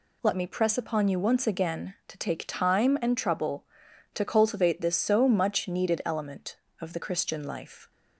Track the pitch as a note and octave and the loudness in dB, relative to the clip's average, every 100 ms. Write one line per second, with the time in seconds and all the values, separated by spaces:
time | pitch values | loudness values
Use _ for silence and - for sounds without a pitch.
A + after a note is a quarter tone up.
0 | _ _ G#3+ F#3 F3+ - A3 A#3 A3+ A3 | _ _ 0 0 -6 0 0 0 -2 0
1 | G3+ F#3 G3+ B3 - F#3 F3+ E3 F3 - | 2 2 2 2 0 0 -2 -2 -8 -12
2 | - - G#3+ E3 - - F3+ F#3+ B3 C#4 | -20 -8 -4 -4 -4 -2 2 4 2 2
3 | A#3+ A#3+ G3+ E3 D3+ C#3+ _ - - - | 0 0 0 0 -2 -4 _ -20 -20 -20
4 | _ - G3+ A3 G#3+ F#3+ F3 - E3+ - | _ -6 2 4 4 4 2 2 -2 -2
5 | - G#3 C4 G#3 G3 - - F3+ F3+ E3 | 0 4 4 4 2 -2 -4 -2 0 0
6 | - D#3 D3 C#3 - - _ _ E3 E3+ | -2 -4 -6 -12 -16 -18 _ _ -8 -8
7 | - F3 - D#3 C#3+ B2+ - - - _ | -4 -4 -2 -6 -6 -8 -10 -20 -20 _
8 | _ | _